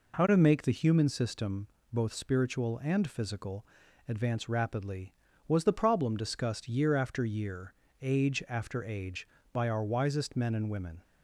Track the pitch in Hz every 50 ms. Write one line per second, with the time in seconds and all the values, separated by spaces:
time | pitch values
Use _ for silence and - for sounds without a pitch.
0 | _ _ - - 170 190 208 190 160 151 151 139 - 131 113 - - 160 165 165
1 | 151 139 - - 127 113 - - 113 101 98 98 101 - _ _ _ _ 113 117
2 | 113 107 - - - - 135 131 127 123 - 131 123 117 117 123 135 151 180 208
3 | 196 139 - - 110 101 110 98 - 98 95 104 - _ _ _ _ _ _ _
4 | _ - 113 104 123 120 113 113 - - 117 117 117 110 - 110 95 98 98 95
5 | 92 - _ _ _ _ _ _ _ - 156 165 - 214 196 - - 220 233 185
6 | 143 117 110 104 110 - - - 127 117 107 - - - 117 131 147 151 147 139
7 | 131 - - - 123 113 104 107 107 101 92 90 92 92 _ _ _ _ _ _
8 | 135 131 135 139 139 139 131 - - - 123 117 107 - - 127 98 110 107 101
9 | 95 92 90 - - _ _ _ _ _ _ 123 120 117 110 110 110 104 117 123
10 | 135 143 139 151 135 - - 127 120 117 113 110 107 107 104 101 90 85 82 85
11 | _ _ _ _